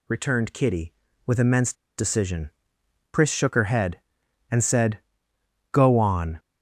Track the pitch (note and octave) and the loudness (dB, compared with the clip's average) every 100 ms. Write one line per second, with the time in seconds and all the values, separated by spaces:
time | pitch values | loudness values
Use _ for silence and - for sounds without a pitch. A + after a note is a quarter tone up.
0 | _ A#2 - B2 A2 - B2+ G#2+ D#2+ _ | _ -6 -2 -2 -4 -2 -2 -2 -8 _
1 | _ _ - A#2+ B2 B2+ B2 - _ - | _ _ -4 0 2 2 0 -6 _ -8
2 | G#2+ A2 F#2 F2 D2+ _ _ _ _ _ | -4 -2 -2 -4 -8 _ _ _ _ _
3 | _ - D3+ - C#3 A#2+ G2+ A#2+ F#2 E2+ | _ 0 0 2 0 0 0 0 -2 -4
4 | _ _ _ _ _ A#2+ A2+ B2 A2+ A2 | _ _ _ _ _ -2 0 0 0 -2
5 | _ _ _ _ _ _ _ C#3+ C3 A#2 | _ _ _ _ _ _ _ 4 4 4
6 | G#2+ F2+ E2 D#2+ _ _ | 2 0 -4 -8 _ _